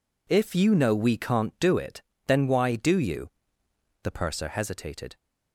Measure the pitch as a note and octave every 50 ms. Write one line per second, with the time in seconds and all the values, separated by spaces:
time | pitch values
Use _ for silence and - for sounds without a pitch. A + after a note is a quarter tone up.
0 | _ _ _ _ _ _ D#3 G3+ A3 - - F3 F#3+ A3 G#3+ E3 C3+ A2+ G#2+ G#2+
1 | A2 B2 A#2 A2 - - B2 A2+ G#2+ - _ _ - F#3 E3+ F#2+ C2+ - _ -
2 | _ _ _ _ _ - C3+ C#3 C#3 C3 C3 B2 B2 B2+ A#2+ A2+ - D3+ F#3 G3
3 | C3+ F2+ D2 - C2 - _ _ _ _ _ _ _ _ _ _ _ _ _ _
4 | _ F2 - - F2+ D#2+ - - D#2 D2+ - G#2 A2 - F#2 - - D#2 C#2+ -
5 | - - - _ _ _ _ _ _ _